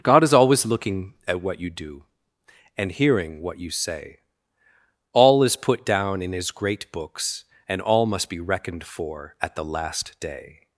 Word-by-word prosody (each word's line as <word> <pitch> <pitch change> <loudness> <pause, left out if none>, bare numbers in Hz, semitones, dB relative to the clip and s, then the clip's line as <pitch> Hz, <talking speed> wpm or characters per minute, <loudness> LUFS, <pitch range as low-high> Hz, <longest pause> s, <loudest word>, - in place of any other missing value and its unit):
God 155 +1 +8
is 155 -2 +4
always 130 -1 +7
looking 100 -4 -4
at 90 0 -2
what 95 -1 -5
you 90 0 -7
do, 75 -4 -14 0.7
and 100 -3 -3
hearing 90 - +1
what 90 - -8
you 85 - -10
say. - - -5 1.0
All 135 +3 +8
is 125 - +4
put 130 -3 -1
down 100 -2 0
in 90 0 -6
His 90 0 -3
great 100 0 -5
books, - - -5 0.2
and 95 0 -3
all 110 +3 +3
must 100 -4 -2
be 90 - -8
reckoned 85 -2 -5
for - - -11
at - - -4
the 80 - -6
last 80 +1 -6
day. - - -12
95 Hz, 175 wpm, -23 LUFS, 90-115 Hz, 1.0 s, God